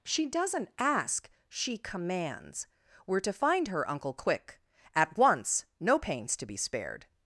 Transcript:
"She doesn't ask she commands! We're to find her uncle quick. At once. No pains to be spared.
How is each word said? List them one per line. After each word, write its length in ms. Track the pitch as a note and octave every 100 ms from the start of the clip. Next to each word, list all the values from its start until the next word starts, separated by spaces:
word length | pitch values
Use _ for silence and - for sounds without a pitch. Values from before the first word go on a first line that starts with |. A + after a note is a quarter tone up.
"She 220 | - -
doesn't 440 | D4+ D#4+ F#4 F4+ G3 -
ask 520 | C4 C4 C3 - - _ _
she 300 | - - A3+
commands! 880 | - F#3 F3 F#3 D#3+ A#2+ C#2+ - - _ _ -
We're 140 | - F#3+
to 120 | G3+
find 340 | F#3+ C#4+ F#4 C#4
her 220 | F3 -
uncle 240 | D3 C#3
quick. 460 | - - C#3+ - - _ _ -
At 220 | D#3+ D#3 E3+
once. 480 | C4 D3 G2 - - _
No 200 | F#3 D4+
pains 360 | C4 C3 A2 -
to 80 |
be 120 | G#2+ G2+
spared. 480 | - B2 D2+ A1 - _